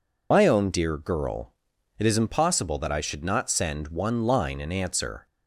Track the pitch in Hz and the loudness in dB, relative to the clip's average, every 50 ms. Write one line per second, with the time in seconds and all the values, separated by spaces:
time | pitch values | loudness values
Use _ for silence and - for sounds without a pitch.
0 | _ _ _ _ _ _ 143 196 214 175 120 104 101 98 90 90 82 80 78 71 | _ _ _ _ _ _ 6 6 6 6 6 4 4 2 0 0 0 0 -2 -4
1 | 73 - 90 78 71 62 53 57 57 - _ _ _ _ _ _ _ _ _ - | -2 -2 -2 -2 -2 -4 -4 -6 -10 -12 _ _ _ _ _ _ _ _ _ 0
2 | 107 113 104 113 113 - - - 156 175 175 - 107 82 76 69 76 71 73 76 | 0 2 4 2 0 0 2 0 2 2 2 -2 -2 -2 -4 -4 -2 -2 -2 -2
3 | 78 - - 71 71 90 101 123 - - - - 98 80 73 73 76 73 82 82 | -4 -4 -8 -6 -4 -2 -2 -2 -2 -2 -2 -2 -2 -2 -4 -6 -8 -6 -4 -4
4 | 95 110 120 117 113 113 131 123 87 69 67 69 73 80 90 95 92 90 - - | -2 -2 -2 0 0 2 2 2 0 -2 -4 -6 -6 -4 -4 -4 -4 -4 -4 -6
5 | - 58 50 - - _ _ _ _ | -6 -6 -10 -12 -16 _ _ _ _